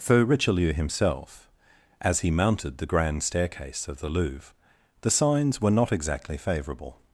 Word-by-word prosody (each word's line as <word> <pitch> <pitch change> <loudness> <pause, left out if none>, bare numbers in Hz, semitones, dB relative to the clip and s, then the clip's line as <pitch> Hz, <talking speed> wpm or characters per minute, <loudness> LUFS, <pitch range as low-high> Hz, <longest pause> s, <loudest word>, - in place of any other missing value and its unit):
For 120 -2 +5
Richelieu 100 - +2
himself, 75 -2 -2 0.5
as - - +2
he 85 - 0
mounted 85 - 0
the - - -6
grand 80 -2 0
staircase 90 +1 -3
of 70 0 -11
the 75 - -6
Louvre, 75 -4 -4 0.5
the 115 - 0
signs 145 -1 +3
were 105 - +3
not 115 +3 +3
exactly 75 -3 -3
favourable. 60 0 -6
90 Hz, 150 wpm, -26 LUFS, 75-115 Hz, 0.5 s, For